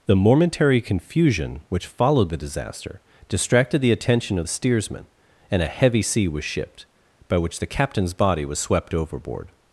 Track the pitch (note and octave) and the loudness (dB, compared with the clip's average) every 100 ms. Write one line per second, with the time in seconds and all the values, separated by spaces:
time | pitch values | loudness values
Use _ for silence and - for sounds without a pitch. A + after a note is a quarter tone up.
0 | - F#2+ G2+ C#3 F3 - D3 B2+ - F#2 | 4 4 6 4 2 2 2 2 0 -4
1 | - D#3+ E3 F#2 C2 B1+ - F2+ - - | -2 0 2 2 -4 -10 -6 -6 -6 0
2 | B2 D3 F2 D#2 D2+ D2 G#1+ - - - | 2 4 2 -2 -6 -8 -10 -12 -14 -16
3 | _ _ - G2 - B2 B2 D#3 B2+ A2 | _ _ -6 -4 2 2 2 2 2 2
4 | - A#2+ - F#2 E2 - C3 A#2 - - | 2 0 0 -4 -4 -4 0 0 -2 -10
5 | F#2 _ _ _ _ G2 D#2 - C3 A2+ | -14 _ _ _ _ -2 -2 2 2 2
6 | G2 A#2+ F#2 D2+ - - - - - _ | 0 0 -2 -2 -6 -8 -8 -14 -20 _
7 | _ _ - F2+ E2+ - E2+ - C#3 - | _ _ -2 0 0 -6 -6 -2 -2 0
8 | F2+ - G2+ E2 C#2 D2 - F2+ - E2+ | -4 0 0 0 -4 -6 -2 -2 0 -4
9 | D#2+ C2+ B1 G1+ - _ _ | -4 -8 -10 -12 -12 _ _